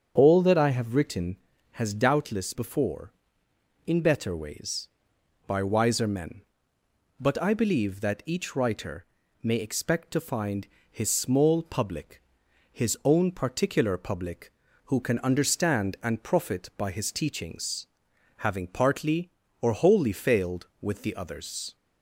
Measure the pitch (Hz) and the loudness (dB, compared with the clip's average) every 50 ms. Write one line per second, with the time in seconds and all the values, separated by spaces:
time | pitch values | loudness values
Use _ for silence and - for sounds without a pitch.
0 | _ _ _ - 139 151 170 185 180 185 185 160 147 143 131 123 120 113 117 143 | _ _ _ 8 8 10 8 8 6 4 4 4 4 2 2 0 -4 0 0 0
1 | 143 - - 95 87 87 95 _ _ _ _ _ _ _ _ - 120 104 101 104 | 0 0 -4 -4 -4 -4 -6 _ _ _ _ _ _ _ _ -4 -4 -4 0 2
2 | 127 127 143 151 147 - - 95 - - - - 120 - - 156 135 92 71 - | 4 4 4 2 0 -4 -6 -6 -6 -6 -6 -8 -8 -4 -2 -2 -2 -2 -2 -8
3 | - - _ _ _ _ _ _ _ _ _ _ _ _ _ _ _ - 165 170 | -14 -20 _ _ _ _ _ _ _ _ _ _ _ _ _ _ _ -2 -2 2
4 | 156 170 - - - 104 87 80 78 73 87 - - - - - - _ _ _ | 2 2 2 2 -2 -6 -6 -6 -8 -10 -12 -12 -10 -8 -8 -8 -10 _ _ _
5 | _ _ _ _ _ _ _ _ _ - 101 98 98 98 104 110 113 120 117 - | _ _ _ _ _ _ _ _ _ -4 -2 -2 0 2 2 2 4 2 2 2
6 | 117 107 101 92 82 - - 98 _ _ _ _ _ _ _ _ _ _ _ _ | 0 0 -2 -4 -6 -10 -14 -18 _ _ _ _ _ _ _ _ _ _ _ _
7 | _ _ _ _ 131 139 139 - 165 196 220 214 226 208 185 127 104 98 95 98 | _ _ _ _ -2 -2 0 0 0 0 0 0 2 0 2 0 0 -2 -4 -4
8 | 104 101 104 - - 156 170 180 - - - 139 127 120 104 - - 82 71 76 | -4 -4 -4 -4 -6 -6 -6 -6 -6 -6 -4 -2 -2 0 -2 -4 -8 -10 -10 -12
9 | _ _ _ _ _ _ _ _ - 113 117 113 107 104 - - - - 165 165 | _ _ _ _ _ _ _ _ -2 -2 0 0 -2 -4 -6 -6 -2 -2 -2 -2
10 | - _ - 160 - - 131 113 104 104 101 98 95 _ _ _ _ _ _ - | -4 _ -6 -6 -4 -4 -6 -4 -4 -4 -4 -6 -8 _ _ _ _ _ _ -4
11 | 110 - - - - - 127 135 147 156 165 165 165 _ - - 113 95 85 76 | -2 -2 -2 -2 0 2 4 4 6 4 4 2 -2 _ -4 -4 -4 -2 -6 -10
12 | - _ - _ _ _ _ _ _ _ _ _ _ _ _ - 123 110 - - | -10 _ -20 _ _ _ _ _ _ _ _ _ _ _ _ -2 -2 -2 -2 0
13 | _ 139 151 170 185 185 180 - - 123 - - 202 202 - 165 123 104 92 - | _ 4 4 4 4 0 -2 -4 -6 -6 -2 -2 -4 0 2 0 0 0 -2 -4
14 | - - 101 90 90 87 85 _ - - _ _ _ _ _ _ _ - 139 123 | -4 -6 -4 -4 -4 -8 -8 _ -16 -20 _ _ _ _ _ _ _ -2 -2 -2
15 | - - 117 120 - 127 131 139 139 - - - 180 170 147 110 98 98 92 - | 0 0 -2 0 2 0 2 2 2 0 0 0 2 2 2 2 0 -2 -4 -4
16 | - 117 113 - _ - - 170 - - 104 90 - - _ - 104 98 87 110 | -4 -4 -4 -4 _ 0 0 0 0 -2 -6 -6 -6 -14 _ -6 -6 -4 -4 -4
17 | 104 - - - 156 143 - - - 82 - - - - - - - _ _ _ | -6 -6 -4 -4 -4 -4 -4 -6 -10 -10 -10 -10 -8 -8 -8 -8 -10 _ _ _
18 | _ _ _ _ _ _ _ - - 107 95 98 90 - - - 127 139 139 - | _ _ _ _ _ _ _ -4 -4 -4 -2 -2 -8 -8 0 2 2 2 2 0
19 | - 151 156 170 180 _ _ _ _ _ _ _ - 117 110 - - 180 220 208 | -2 -2 -2 -2 -4 _ _ _ _ _ _ _ -2 -2 0 6 6 6 6 6
20 | 151 113 92 - - - 123 101 90 87 90 87 - _ _ _ - 101 98 - | 4 0 -2 0 2 2 4 4 2 -2 -6 -8 -10 _ _ _ -4 -4 -4 -2
21 | - 110 92 - 90 82 73 - - - - - - - _ _ _ _ _ _ | -6 -6 -6 -6 -10 -10 -10 -12 -12 -12 -12 -10 -12 -12 _ _ _ _ _ _